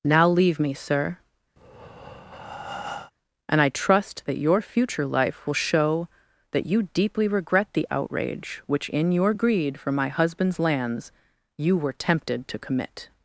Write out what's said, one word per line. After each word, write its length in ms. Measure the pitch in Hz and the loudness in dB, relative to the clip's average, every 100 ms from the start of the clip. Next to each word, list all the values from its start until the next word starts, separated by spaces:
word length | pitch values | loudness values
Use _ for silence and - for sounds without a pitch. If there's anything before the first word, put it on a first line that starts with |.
Now 240 | 143 156 170 | 6 6 6
leave 320 | 175 185 156 | 6 4 2
me, 140 | 147 | -2
sir, 460 | 139 - 143 160 175 _ _ _ _ - - - - - - - - - - - - - - - _ _ _ - | -2 -2 -2 -2 -8 _ _ _ _ -20 -20 -20 -20 -20 -20 -20 -18 -16 -14 -12 -10 -10 -12 -14 _ _ _ 0
and 100 | 156 | 2
I 120 | 143 | 2
trust 540 | - - 196 - - - | 0 4 4 2 -10 -6
that 100 | 135 | -2
your 240 | 147 196 | 2 2
future 460 | - - 247 - 139 | 2 -2 -2 -2 -2
life 400 | 131 131 - - | 0 0 -2 -4
will 220 | 147 - | -4 0
show 400 | 165 151 160 170 _ _ _ _ | 2 2 0 -4 _ _ _ _
that 160 | 139 147 | -4 0
you 240 | 214 190 | -2 0
deeply 320 | - 214 - 214 | 0 0 0 0
regret 420 | 202 165 185 208 | 0 2 0 2
the 140 | - - | -2 -2
outrage 720 | 139 - - - - - - - | -4 -2 -4 -4 -6 -10 -14 -2
which 240 | 143 - | -2 0
in 200 | 147 165 | 0 2
your 220 | 180 196 | 4 2
greed 480 | 214 233 208 143 135 | 2 2 2 0 -2
for 140 | - | -2
my 160 | 139 135 | -2 -2
husband's 500 | 139 165 165 185 175 | 0 0 2 -2 2
lands 540 | 165 139 120 117 - _ _ _ _ - | 0 2 0 -4 -8 _ _ _ _ -4
you 200 | 156 185 | 0 0
were 160 | 147 | 0
tempted 560 | - - 165 - 120 131 | -4 0 0 0 -6 -6
to 100 | - | -12
commit." 520 | - 127 - - - _ | -4 -4 -4 -12 -20 _